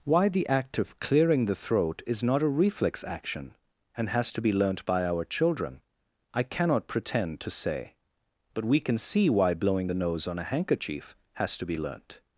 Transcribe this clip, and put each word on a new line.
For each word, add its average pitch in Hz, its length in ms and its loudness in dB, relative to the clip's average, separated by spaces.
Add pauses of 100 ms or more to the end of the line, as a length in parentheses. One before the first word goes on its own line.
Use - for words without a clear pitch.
Why 170 260 4
the 185 200 0
act 131 300 0
of - 200 -4
clearing 151 460 4
the 101 80 0
throat 90 540 0
is 113 160 -2
not 127 180 2
a 151 60 2
reflex 143 560 0
action, 76 500 -8 (420)
and 113 140 -2
has 120 220 -2
to 117 100 -4
be 113 100 2
learnt 98 320 2
by 90 220 0
our 87 180 0
children, 87 580 -2 (520)
I 120 80 0
cannot 147 460 0
pretend 92 540 -4
to - 100 -6
say; 71 420 -2 (640)
but 110 100 -4
we 131 140 2
can 120 180 0
see 202 320 2
why 95 240 4
blowing 95 360 0
the 92 140 -2
nose 85 240 -2
on 87 140 -6
a 85 100 -8
handkerchief 131 680 -4 (160)
has - 240 -4
to - 80 -6
be 82 100 -4
learnt. - 460 -8 (160)